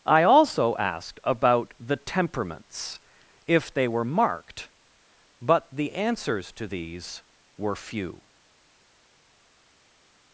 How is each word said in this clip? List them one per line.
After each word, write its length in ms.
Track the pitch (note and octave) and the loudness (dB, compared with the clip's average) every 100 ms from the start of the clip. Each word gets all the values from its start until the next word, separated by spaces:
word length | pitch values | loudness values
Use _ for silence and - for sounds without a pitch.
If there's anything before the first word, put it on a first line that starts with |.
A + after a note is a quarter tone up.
I 180 | - D#3 | 4 4
also 520 | F3 C#4+ D#4 - A#2 - | 8 6 6 2 0 2
asked 420 | G2+ E2 - - | -2 -4 -12 -6
about 500 | A#2+ B2 B2 A#2+ A2+ - | -2 2 4 4 0 -14
the 180 | A#2 C#3+ | -6 -6
temperaments, 1000 | - F#3+ E3+ - F#2 D#2 - - - - _ _ _ _ - | -2 -2 -2 -4 -6 -8 -14 -14 -12 -14 _ _ _ _ 2
if 260 | E3 - | 2 2
they 140 | C#3+ B2+ | -2 0
were 180 | A#2 | 0
marked, 640 | A#2 E3+ A3 E2+ - - - _ _ _ _ _ _ _ | 0 0 0 -2 -10 -18 -18 _ _ _ _ _ _ _
but 280 | B2 D#3+ - | 2 2 2
the 220 | C3+ D3 | -6 -6
answers 580 | C#3+ A3 A#3+ - G#2+ F2+ | -2 -2 -2 -2 -4 -6
to 140 | - | -12
these 580 | G#2+ F#2 E2 F2 - - _ _ _ - | -8 -6 -8 -10 -12 -16 _ _ _ -6
were 180 | G#2 | -4
few. 480 | G2 - A2 F2+ - _ _ _ _ _ _ _ _ _ _ _ _ _ _ _ _ _ _ _ _ _ | -4 -6 -8 -8 -10 _ _ _ _ _ _ _ _ _ _ _ _ _ _ _ _ _ _ _ _ _